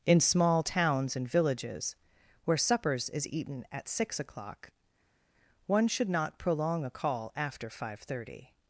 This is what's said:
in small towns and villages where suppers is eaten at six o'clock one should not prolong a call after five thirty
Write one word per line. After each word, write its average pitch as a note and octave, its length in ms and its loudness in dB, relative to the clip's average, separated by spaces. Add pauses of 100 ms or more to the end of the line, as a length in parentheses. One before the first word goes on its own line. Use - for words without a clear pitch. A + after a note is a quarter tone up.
in E3+ 140 8
small E3+ 440 4
towns C#3+ 560 0
and B2+ 100 -2
villages C3 680 0 (500)
where E3 120 2
suppers D3 520 0
is D3 180 -4
eaten C#3+ 440 -6
at - 180 -10
six - 300 -4
o'clock - 520 -12 (960)
one G#3+ 200 4
should A3+ 220 0
not E3 300 0
prolong D#3+ 460 0
a B2+ 60 -6
call A#2+ 440 -4
after C#3 340 -6
five G#2+ 300 -8
thirty A#2+ 540 -10 (160)